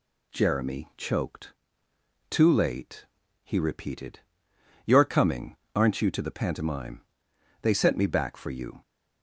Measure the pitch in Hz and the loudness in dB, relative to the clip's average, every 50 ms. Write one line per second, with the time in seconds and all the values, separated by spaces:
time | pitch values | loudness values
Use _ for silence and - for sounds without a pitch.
0 | _ _ _ _ _ _ - - 107 87 73 67 64 65 67 69 69 _ _ - | _ _ _ _ _ _ 0 2 2 2 2 0 -2 -4 -6 -6 -10 _ _ -14
1 | - - 117 82 67 65 - - - - _ _ _ _ _ _ _ _ _ _ | -6 -2 -2 -2 -2 -4 -8 -18 -20 -20 _ _ _ _ _ _ _ _ _ _
2 | _ _ _ _ _ _ - - 156 170 151 110 85 69 62 67 - _ - - | _ _ _ _ _ _ 2 4 4 6 6 4 2 0 -2 -6 -10 _ -20 -20
3 | - _ _ _ _ _ _ _ _ - - 92 80 78 71 - - 76 65 - | -20 _ _ _ _ _ _ _ _ -4 -2 0 0 0 -4 -4 -8 -10 -8 -8
4 | 67 62 - - _ _ _ _ _ _ _ _ _ _ _ _ _ - 120 139 | -10 -14 -14 -18 _ _ _ _ _ _ _ _ _ _ _ _ _ 4 4 4
5 | 143 - - 156 117 85 69 60 55 - - _ _ _ _ 104 110 113 104 - | 4 4 2 2 2 2 0 -2 -6 -12 -14 _ _ _ _ 2 2 2 2 2
6 | 110 98 - - 76 76 - - 110 92 80 - 78 80 73 69 62 60 58 - | -2 -2 -2 -2 -6 -6 -6 -4 -4 -4 -2 -2 -2 -4 -4 -4 -8 -10 -12 -14
7 | _ _ _ _ _ _ _ _ _ _ _ _ - 113 104 - - 170 - - | _ _ _ _ _ _ _ _ _ _ _ _ 0 0 0 4 2 2 2 2
8 | 101 87 76 82 69 62 - - - 78 65 64 62 57 - - _ _ _ _ | 0 0 0 -2 -2 -4 -10 -10 -10 -8 -8 -8 -8 -10 -12 -16 _ _ _ _
9 | _ _ _ _ | _ _ _ _